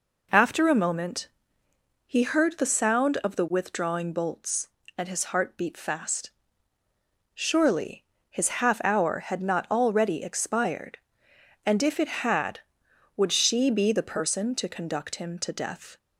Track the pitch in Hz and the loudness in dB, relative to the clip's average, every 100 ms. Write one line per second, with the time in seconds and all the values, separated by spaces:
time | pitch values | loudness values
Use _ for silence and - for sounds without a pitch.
0 | _ _ _ 196 240 - 320 262 175 170 | _ _ _ 6 6 4 4 4 2 -2
1 | 175 - - _ _ _ _ _ _ _ | -4 -8 -12 _ _ _ _ _ _ _
2 | _ 247 247 302 320 330 247 - 220 226 | _ 2 2 4 2 2 -2 2 2 2
3 | 277 277 202 196 170 185 180 - 170 170 | 2 0 -2 0 0 0 -2 -4 -2 -2
4 | 170 165 170 - - - - _ - - | -2 -2 -4 -4 -6 -6 -6 _ -14 -8
5 | 180 180 - 180 185 - 175 - - 156 | -6 -4 -2 -2 -2 -4 -6 -6 -8 -6
6 | - - - _ _ _ _ _ _ _ | -6 -6 -8 _ _ _ _ _ _ _
7 | _ _ _ - - 320 311 165 - - | _ _ _ -6 0 4 4 2 -4 -12
8 | _ _ _ - 175 - 247 - 190 208 | _ _ _ -4 -2 2 2 2 2 2
9 | 165 - - 185 190 180 - 220 247 208 | 2 0 -6 -4 0 -2 0 0 2 2
10 | 214 165 - - - 226 214 151 - - | 2 -2 -4 -6 -2 -2 -2 -4 -10 -18
11 | _ _ _ _ _ _ - 214 285 294 | _ _ _ _ _ _ 0 2 2 0
12 | 302 - 240 175 101 - _ _ _ _ | -2 -2 0 0 -2 -8 _ _ _ _
13 | _ - 190 - - 233 269 208 208 214 | _ -2 2 4 2 2 2 4 2 2
14 | 160 160 160 190 220 254 180 - 165 151 | -2 -4 -2 -2 -2 -4 -6 -8 -6 -6
15 | - - 170 175 - - - - - - | -6 -10 -8 -6 -8 -4 -6 -8 -16 -20
16 | _ | _